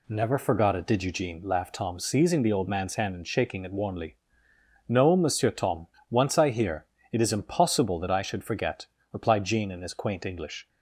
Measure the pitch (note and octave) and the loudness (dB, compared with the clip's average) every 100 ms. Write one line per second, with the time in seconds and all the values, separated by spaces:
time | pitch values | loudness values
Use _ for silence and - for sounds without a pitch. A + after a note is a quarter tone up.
0 | - G#2+ A2+ C3+ - G#2 G#2 F#2 - G#2+ | -6 -2 0 0 2 4 4 2 0 0
1 | F#2 - F#2 E2 F#2+ F2+ F2 - G2 F2+ | 0 -4 -6 -6 -2 -2 -2 -6 -6 -4
2 | - C3 E3+ E3 A2 G2 F#2 G2 F#2 - | -2 2 4 4 2 2 0 -2 -2 -2
3 | G#2 F2+ E2 - B2 F#2+ F#2 G2 G2+ F2+ | -4 -4 -2 -2 0 -4 -8 -4 -4 -6
4 | D#2+ _ _ _ _ _ _ _ - A#2+ | -10 _ _ _ _ _ _ _ 0 4
5 | D3 F#3 D#3+ - A#2+ - G2 E2 E2 _ | 6 6 2 2 0 0 -4 -4 -8 _
6 | _ A#2 C#3+ - D3+ A2+ G2+ D#2 _ _ | _ 2 2 4 2 2 -2 -2 _ _
7 | _ A2+ A2+ G#2+ - - E3+ - A2 F2 | _ 0 2 0 -2 2 2 2 0 0
8 | F2+ F#2+ G2 G2 - G#2+ E2 - - _ | 0 -2 -2 -8 -6 -4 -4 -6 -16 _
9 | _ G#2 - G#2+ F#2+ A2 G2+ F2+ F2+ - | _ -2 2 2 2 -2 -2 -8 -10 -6
10 | A2 F#2 G2 F2 D#2 - - _ | -4 -4 -6 -8 -10 -10 -16 _